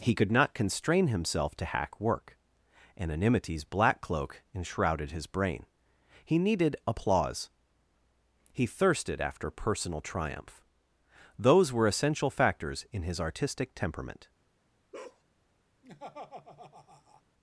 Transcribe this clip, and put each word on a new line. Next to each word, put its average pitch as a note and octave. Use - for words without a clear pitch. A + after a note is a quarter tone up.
He A#2
could G#2
not B2+
constrain D#3+
himself E2
to -
hack -
work: -
anonymity's E2+
black G#2
cloak D2
enshrouded D#2+
his D#2
brain. F#2
He D#3+
needed F3
applause; F2
he B2+
thirsted -
after D2
personal F2+
triumph, -
those C#3+
were A#2
essential C#3+
factors E2+
in F#2+
his E2+
artistic B2
temperament. -